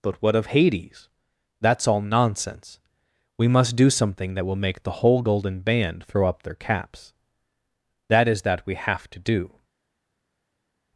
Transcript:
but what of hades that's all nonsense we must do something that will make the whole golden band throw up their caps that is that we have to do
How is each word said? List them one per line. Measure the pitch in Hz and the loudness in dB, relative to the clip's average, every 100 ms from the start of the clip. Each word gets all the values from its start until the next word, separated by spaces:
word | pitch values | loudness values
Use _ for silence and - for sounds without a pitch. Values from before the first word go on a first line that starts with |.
but | 104 - | -6 -2
what | 107 | 0
of | 110 107 | 0 0
hades | 139 175 95 - - _ _ _ _ _ _ | 2 2 0 -8 -20 _ _ _ _ _ _
that's | 113 117 - | 0 0 0
all | 104 | 0
nonsense | 101 113 117 98 - - - - _ _ _ _ _ - | 0 0 0 -2 -10 -12 -20 -20 _ _ _ _ _ -2
we | 117 | 2
must | 127 120 | 4 2
do | 120 135 | 4 4
something | - 104 95 95 | 4 -2 -2 -6
that | 95 | -4
will | 92 | -4
make | 95 95 92 | -2 -2 -4
the | - | -8
whole | - 120 123 | 0 2 4
golden | 117 104 98 92 | 2 0 -2 -4
band | 92 117 90 87 | -2 0 -2 -6
throw | - 101 92 | -6 0 0
up | - | -2
their | - | -12
caps | 78 - 101 - - - _ _ _ _ _ _ _ _ _ _ | -12 -4 -4 -4 -20 -20 _ _ _ _ _ _ _ _ _ _
that | 113 117 | 2 2
is | 104 | 0
that | 101 90 - | -2 -4 -6
we | |
have | 92 - 95 - | -8 -6 -6 -8
to | 92 | -8
do | 95 110 - _ _ _ _ _ _ _ _ _ _ _ _ _ _ | -2 -2 -2 _ _ _ _ _ _ _ _ _ _ _ _ _ _